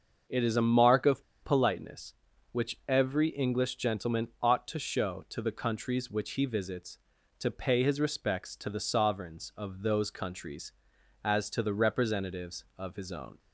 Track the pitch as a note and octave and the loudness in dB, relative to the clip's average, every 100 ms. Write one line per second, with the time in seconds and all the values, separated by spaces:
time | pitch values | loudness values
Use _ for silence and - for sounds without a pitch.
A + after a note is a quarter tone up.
0 | _ _ _ B2+ A#2+ A2+ A#2 A#2+ A#2+ B2+ | _ _ _ 0 2 4 4 8 8 8
1 | D3 C3+ _ _ - C#3 A#2+ F#2 D#2 - | 6 2 _ _ 0 4 4 0 -8 -14
2 | - _ _ _ _ A#2+ A2+ - - C3+ | -16 _ _ _ _ -4 -4 -6 0 2
3 | C3 C#3+ D#3+ C#3 B2+ B2 B2+ - B2 G#2+ | 2 2 0 0 0 2 -2 0 -2 0
4 | A#2 A2+ A#2 _ A#2+ B2+ - D3+ - C3 | 0 0 -2 _ 2 2 0 -8 -4 0
5 | G2+ F#2 - - A2 - A#2+ A2 - B2+ | 0 -4 -8 -4 -4 -2 -4 -4 -2 -4
6 | - G#2+ G#2 - C3+ A2 F#2 F2+ - - | -2 -4 -4 -4 -2 -2 -4 -8 -10 -20
7 | _ _ _ _ B2+ - - B2 C3 C#3+ | _ _ _ _ -6 -2 0 2 2 2
8 | D3+ - G#2 F#2 - - G#2+ G2+ - A#2 | -2 -2 -2 -4 -6 -10 -8 -6 -2 2
9 | G#2+ G2 F2 E2 - - G2+ F#2 G#2+ G#2+ | 2 0 -8 -10 -14 -10 -8 -4 0 2
10 | G#2 - F#2 F2+ D#2+ C#2+ - _ _ _ | 0 -4 -8 -6 -10 -10 -12 _ _ _
11 | _ _ G#2+ G#2 - - G#2 G2+ A2 - | _ _ 0 0 0 -4 -2 2 2 2
12 | A#2 G#2 F#2+ F2+ F2+ - - - F#2+ G2 | 0 0 -4 -6 -8 -12 -16 -10 -10 -8
13 | F2+ E2+ A1+ - _ | -8 -8 -10 -16 _